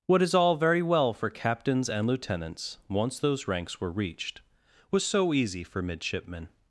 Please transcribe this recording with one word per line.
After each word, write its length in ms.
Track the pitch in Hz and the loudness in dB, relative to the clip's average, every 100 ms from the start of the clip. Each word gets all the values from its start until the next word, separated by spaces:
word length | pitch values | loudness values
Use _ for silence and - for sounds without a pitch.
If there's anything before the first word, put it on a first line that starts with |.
| - | 4
What 140 | 185 | 4
is 120 | 180 | 6
all 220 | 180 175 | 4 4
very 260 | 156 165 170 | 4 2 2
well 320 | 170 170 127 | 2 2 2
for 160 | 107 110 | 0 -6
captains 600 | - 117 117 - 131 127 | -2 -2 0 0 0 0
and 160 | 107 110 | -2 0
lieutenants, 720 | 127 - 90 80 85 - - - | -2 -2 -6 -6 -10 -12 -14 -4
once 300 | 101 120 127 | -2 -2 -2
those 280 | 147 139 - | -2 -2 -2
ranks 320 | 90 85 - | -4 -4 -6
were 120 | 92 | -6
reached, 500 | 90 95 80 - - _ _ _ _ _ | -2 -4 -6 -10 -12 _ _ _ _ _
was 160 | 196 | -2
so 280 | - 208 185 | 2 2 2
easy 300 | 147 113 90 | 2 0 -4
for 180 | 87 98 | -6 -4
midshipmen. 680 | 90 82 - 92 - 87 - _ _ | -4 -4 -6 -6 -8 -12 -12 _ _